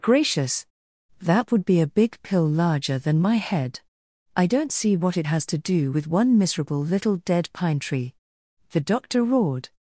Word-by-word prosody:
"Gracious! 230 Hz, -, +2 dB, 0.6 s
That 190 Hz, +8 st, +2 dB
would 225 Hz, -5 st, +3 dB
be 185 Hz, -2 st, +3 dB
a 165 Hz, -, +4 dB
big 210 Hz, +10 st, 0 dB
pill 175 Hz, -5 st, +1 dB
larger 150 Hz, -3 st, 0 dB
than 155 Hz, +4 st, +1 dB
my 205 Hz, +6 st, +3 dB
head! 180 Hz, -, -3 dB, 0.5 s
I 180 Hz, -1 st, +3 dB
don't 275 Hz, -, 0 dB
see 210 Hz, -3 st, +2 dB
what 180 Hz, +1 st, -1 dB
it 165 Hz, -4 st, -2 dB
has 155 Hz, -1 st, -1 dB
to 165 Hz, -, -2 dB
do 155 Hz, -3 st, -1 dB
with 155 Hz, +2 st, -2 dB
one 225 Hz, +9 st, +4 dB
miserable 155 Hz, -6 st, 0 dB
little 195 Hz, +6 st, 0 dB
dead 175 Hz, -1 st, -1 dB
pine 165 Hz, -5 st, -2 dB
tree!" 130 Hz, -2 st, -5 dB, 0.6 s
The 165 Hz, -, 0 dB
doctor 235 Hz, -, 0 dB
roared. 205 Hz, -, 0 dB
175 Hz, 175 wpm, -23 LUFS, 150-210 Hz, 0.6 s, a